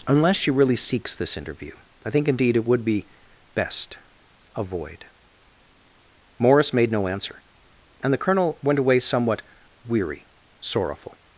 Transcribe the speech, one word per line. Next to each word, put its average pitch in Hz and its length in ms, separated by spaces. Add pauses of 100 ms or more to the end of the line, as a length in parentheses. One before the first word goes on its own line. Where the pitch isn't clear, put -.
Unless 156 280
she - 160
really 131 240
seeks - 400
this - 220
interview, 73 360 (320)
I 110 40
think, 147 180
indeed, 123 280
it 113 100
would 120 180
be 107 220 (480)
best - 440 (580)
avoid." 90 500 (1300)
Morris 135 360
made 120 160
no 107 160
answer, 95 360 (600)
and 139 100
the 131 60
Colonel 185 460
went 143 160
away 127 200
somewhat 120 420 (440)
weary 95 400 (340)
sorrowful. - 580 (180)